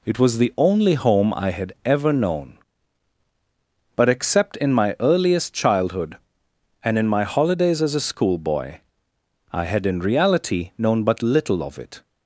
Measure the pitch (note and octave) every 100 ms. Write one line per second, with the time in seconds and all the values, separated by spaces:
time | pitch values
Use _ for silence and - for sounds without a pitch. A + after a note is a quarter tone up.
0 | - A2+ B2+ A2+ A#2+ - E3 G#3 G3+ D3+
1 | B2 G2+ G#2 - F#2+ F2 F#2 - B2 C#3+
2 | D3+ C#3+ G2 D#2 B1+ B1+ _ _ _ _
3 | _ _ _ _ _ _ _ _ _ -
4 | A#2+ B2+ - G3+ G3+ - C#3 B2 G#2 -
5 | B2 F3+ F3+ F3 - - C3 G2 F#2 F#2
6 | D#2+ - _ _ _ _ _ _ A#2 A2
7 | A2 G#2 G2+ - D#3+ F3+ F3 D#3+ D#3 D3
8 | - - G2+ F2 D#2+ D2 C2 E2 _ _
9 | _ _ _ _ _ F2 E2+ G2+ F#2+ F2+
10 | F#2 C3 G3 F3+ - F2+ F2+ - A2+ A2+
11 | A2 A2+ A#2 D3 - F#2 C#2+ C2 B1 -
12 | _ _